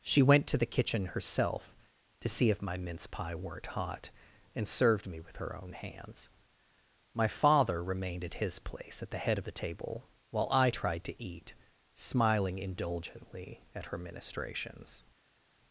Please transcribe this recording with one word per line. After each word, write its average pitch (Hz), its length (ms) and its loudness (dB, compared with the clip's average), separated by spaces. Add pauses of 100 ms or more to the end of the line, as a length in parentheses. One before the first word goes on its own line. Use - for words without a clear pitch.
She - 200 4
went 139 260 8
to - 100 4
the 120 80 2
kitchen - 420 0
herself - 680 2 (440)
to - 80 -2
see 123 220 6
if 104 120 0
my 92 160 -4
mince 90 300 -6
pie 85 280 -6
weren't 82 320 -8
hot, 90 420 -6 (460)
and 110 120 -2
served 113 400 4
me 85 120 -8
with - 180 -16
her 85 180 -6
own 87 180 -12
hands. - 560 -12 (840)
My 113 140 2
father 117 560 4
remained 92 400 -2
at 87 120 -6
his 95 240 -2
place - 440 -6
at - 80 -10
the 98 60 -6
head 107 200 0
of 95 80 -4
the - 80 -8
table - 520 -6 (260)
while 110 200 0
I 131 200 6
tried 87 380 -2
to - 160 -8
eat, 87 340 -10 (380)
smiling 107 680 2
indulgently 92 1040 -6 (100)
at 90 140 -8
her - 120 -6
ministrations. - 1080 -6 (640)